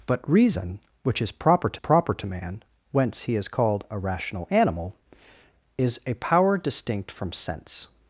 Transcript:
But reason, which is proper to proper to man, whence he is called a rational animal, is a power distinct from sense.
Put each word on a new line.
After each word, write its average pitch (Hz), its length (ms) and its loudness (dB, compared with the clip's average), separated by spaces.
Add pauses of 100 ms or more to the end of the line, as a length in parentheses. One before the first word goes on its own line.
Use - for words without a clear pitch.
But - 240 -2
reason, 123 500 2 (240)
which 123 180 0
is 110 100 -2
proper 160 380 2
to - 120 -8
proper 139 400 2
to - 120 -8
man, 90 380 -8 (280)
whence 131 320 0
he 117 120 -2
is 101 120 -2
called 107 420 0
a 107 80 -8
rational 92 520 -6
animal, 95 460 0 (800)
is 127 280 0
a 127 100 -4
power 190 420 2
distinct - 540 -2
from - 200 -6
sense. - 560 -2 (220)